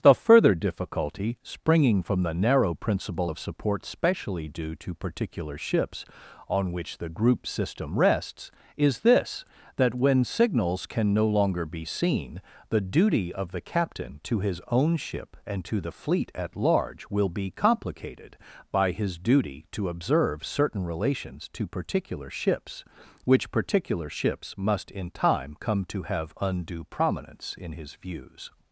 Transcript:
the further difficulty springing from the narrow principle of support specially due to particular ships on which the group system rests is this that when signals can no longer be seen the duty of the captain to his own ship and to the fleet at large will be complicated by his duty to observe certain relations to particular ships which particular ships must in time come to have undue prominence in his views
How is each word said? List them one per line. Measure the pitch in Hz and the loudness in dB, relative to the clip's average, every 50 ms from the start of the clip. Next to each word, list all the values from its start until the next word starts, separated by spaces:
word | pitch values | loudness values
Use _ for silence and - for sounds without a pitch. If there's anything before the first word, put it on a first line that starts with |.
| - | 10
the | 147 127 | 8 8
further | - - - 226 233 180 123 95 | 8 8 8 8 10 10 6 4
difficulty | 82 98 98 - - 92 - - 87 78 73 - - 98 113 123 _ _ | 4 0 -4 -2 -4 -8 -4 -2 -4 -4 -4 -4 -4 -4 -4 -4 _ _
springing | - - - _ - 165 165 147 123 107 95 | -16 -16 -2 _ 2 4 6 6 6 4 2
from | 87 - 104 92 90 | 2 0 0 0 0
the | 85 80 | 0 0
narrow | 85 101 117 135 139 113 87 85 | 2 2 2 4 4 2 0 -2
principle | - - - 104 95 - - 87 85 90 87 | -2 -2 -2 -2 -2 -4 -6 -4 -2 -2 -2
of | 90 | -4
support | - - - 82 - - 110 101 104 - | -6 -8 -10 -10 -4 -2 -2 -2 -2 -6
specially | - - - - 175 190 - - 104 95 85 78 76 | -12 -8 -2 0 0 0 0 -4 -6 -4 -4 -6 -6
due | 76 - 80 78 80 | -6 -6 -6 -6 -6
to | - - 92 85 | -8 -8 -10 -8
particular | _ - 90 - - 123 - - 98 82 78 73 76 | _ -6 -6 -4 -4 -6 -6 -4 -8 -6 -6 -8 -8
ships | - - - 170 123 - - - - - - - - - - - - - | -6 -2 0 -2 -2 -2 -6 -16 -16 -18 -20 -20 -20 -20 -20 -20 -6 -2
on | 95 98 95 90 | -2 0 0 -2
which | 87 87 85 - - _ | -4 -4 -6 -8 -8 _
the | 90 82 | -8 -8
group | 82 92 110 123 123 - - - | -2 2 2 2 2 2 -2 -8
system | - - 98 - - - 80 73 85 117 | -4 -4 -4 -4 -4 -8 -8 -4 0 2
rests | 170 196 156 - - - - - - - _ _ - - _ | 2 2 2 0 -4 -10 -14 -16 -18 -18 _ _ -20 -20 _
is | - 147 147 127 - | 0 2 2 2 4
this | - 226 247 - - - - - - _ _ - - - _ | 4 4 4 4 2 -2 -12 -14 -14 _ _ -20 -20 -12 _
that | - 131 120 120 | 2 2 2 4
when | 123 127 139 135 131 | 2 4 4 6 4
signals | 123 - - - 233 233 185 120 95 85 90 95 - | 4 2 2 2 2 4 4 2 2 2 0 -2 -4
can | - - 117 107 101 | -4 -2 0 2 2
no | 101 110 110 | 4 4 4
longer | 110 104 104 101 95 90 87 85 | 4 4 4 4 2 2 -2 -4
be | 78 85 82 80 | -4 -6 -8 -8
seen | - - - - 180 156 98 85 64 - 95 - - - - - _ | -8 -4 -2 0 0 0 0 -2 -6 -12 -14 -14 -16 -20 -20 -8 _
the | 113 107 | 0 0
duty | 98 92 92 151 202 220 175 117 90 85 - | 0 2 2 4 4 4 4 2 0 -2 -4
of | 98 98 90 | -6 -6 -6
the | - 90 | -6 -10
captain | - - - 170 170 - - - 67 62 71 73 | -10 -2 -2 -2 -2 -2 -6 -10 -10 -10 -10 -14
to | - - 120 101 | -4 -2 -2 0
his | 95 101 87 80 - - | 0 -2 -2 -4 -4 0
own | - 127 143 165 170 156 | 2 2 2 2 0 -2
ship | - - - - - _ - - - | -4 -6 -8 -8 -10 _ -18 -16 -8
and | - 101 98 87 | -6 -6 -6 -4
to | - 113 101 | -2 -4 -2
the | 85 85 | -2 -4
fleet | - - - 143 175 185 127 - | -8 -6 -2 -2 -2 -2 -2 -4
at | _ - 90 - - | _ -8 -8 -6 -4
large | 92 110 151 170 110 65 58 60 - - - | -2 0 2 2 2 0 -4 -10 -16 -10 -4
will | 101 101 101 92 | 0 0 0 0
be | 85 104 98 95 | 0 -4 -6 -6
complicated | - - - 220 240 - - 92 76 - - - - - 101 107 - _ - - - - - _ | -4 0 2 2 2 2 -2 -8 -8 -6 -10 -12 -12 -14 -18 -20 -20 _ -20 -20 -20 -20 -12 _
by | - 98 98 92 | 0 2 2 2
his | 87 95 104 95 87 82 | 0 0 -2 -2 -2 -2
duty | 90 110 131 143 92 73 67 71 - _ | 2 4 4 4 2 0 -8 -12 -16 _
to | - - 101 90 | -6 -4 -4 -4
observe | 85 87 - - 143 170 143 87 76 78 - | -4 -6 -2 0 2 2 2 0 -2 -6 -8
certain | - - - 147 - - 104 90 | -6 0 0 0 0 0 -4 -4
relations | 85 82 82 98 131 139 - - - - 73 - - - | -2 -2 0 0 0 0 -2 -6 -14 -14 -16 -16 -16 -6
to | - 107 | -6 -6
particular | 90 - 95 90 - - 190 - - 92 73 67 69 | -4 -4 -6 -6 -2 -4 -4 -2 -4 -8 -8 -8 -10
ships | - - - 196 165 - _ - - - - _ _ - - - - _ - | -10 -2 0 0 0 0 _ -16 -18 -18 -18 _ _ -20 -20 -20 -20 _ 4
which | 123 131 127 - - | 4 4 4 4 0
particular | - 117 104 - - 196 - - 110 85 80 73 | -2 -2 0 2 0 0 2 0 -2 -2 -2 -6
ships | - - - 117 76 - - - - | -6 -2 0 0 0 -2 -10 -14 -8
must | - 95 107 104 95 - - | -2 0 0 0 0 -2 -8
in | - 98 90 85 | -8 -8 -8 -8
time | _ - - 175 127 73 65 71 76 _ | _ 0 2 2 2 2 -2 -8 -12 _
come | - - 107 101 92 | -2 0 0 0 0
to | - - 98 85 | -2 -4 -6 -4
have | - 98 85 80 78 - - | -2 -4 -4 -4 -6 -6 -4
undue | 98 95 92 90 85 - 90 82 80 | -2 -2 -2 -2 -4 -4 -6 -8 -8
prominence | _ - - 160 160 101 73 73 73 73 _ - - - - | _ -2 0 0 0 0 -2 -6 -12 -18 _ -14 -14 -12 -10
in | 90 85 | -10 -10
his | 78 80 78 71 - | -8 -10 -12 -14 -16
views | _ - 95 87 73 65 - - - - - _ _ _ _ | _ -8 -8 -8 -8 -10 -14 -18 -18 -18 -18 _ _ _ _